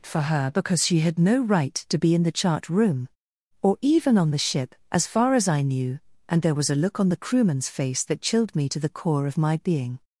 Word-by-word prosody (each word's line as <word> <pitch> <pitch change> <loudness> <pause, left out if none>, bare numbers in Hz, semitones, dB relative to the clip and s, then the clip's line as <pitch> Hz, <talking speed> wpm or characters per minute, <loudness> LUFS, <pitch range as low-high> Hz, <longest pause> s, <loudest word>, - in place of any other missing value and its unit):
For 165 - -3
her 145 -3 -1
because 180 -1 +1
she 170 -3 +3
had 165 +1 0
no 205 +10 +4
right 195 - 0
to 175 - 0
be 165 +1 +3
in 170 0 +3
the 165 - 0
Chart 160 -2 -1
Room, 170 - 0 0.5
or 195 0 +2
even 280 -3 +4
on 165 -5 +2
the 150 - -1
ship, 140 -2 -2 0.2
as 175 -3 +1
far 245 +4 +2
as 235 -6 +2
I 150 -5 +1
knew, 130 -1 -3 0.3
and 170 -1 +1
there 165 -2 +1
was 145 -1 0
a 145 - 0
look 180 +9 -1
on 200 - +3
the 175 - +1
crewman's 180 - 0
face 130 -1 -2
that 155 -2 -5
chilled 225 -2 0
me 145 -3 0
to 155 - -4
the 155 0 -3
core 145 -2 -2
of 140 - -7
my 160 0 +1
being. 130 -8 -3
165 Hz, 240 wpm, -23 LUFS, 145-195 Hz, 0.5 s, no